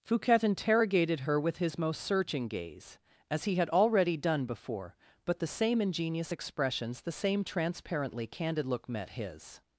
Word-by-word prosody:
Fouquet 230 0 +4
interrogated 200 -6 +3
her 150 +2 +2
with 165 +2 -1
his 165 -4 -1
most 160 -2 -1
searching 175 - 0
gaze, 85 -7 -9 0.3
as 155 0 -1
he 200 -3 0
had 175 -3 +2
already 185 -2 +5
done 155 -3 0
before, 115 -6 -7 0.3
but 175 0 -1
the 165 - -1
same 230 +7 +1
ingenious 165 -4 -1
expressions, 125 -7 -3
the 170 - -5
same 200 +4 0
transparently 160 -9 -3
candid 160 0 -3
look 125 -2 -3
met 110 -6 -6
his. 90 -11 -9
165 Hz, 160 wpm, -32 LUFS, 130-190 Hz, 0.3 s, already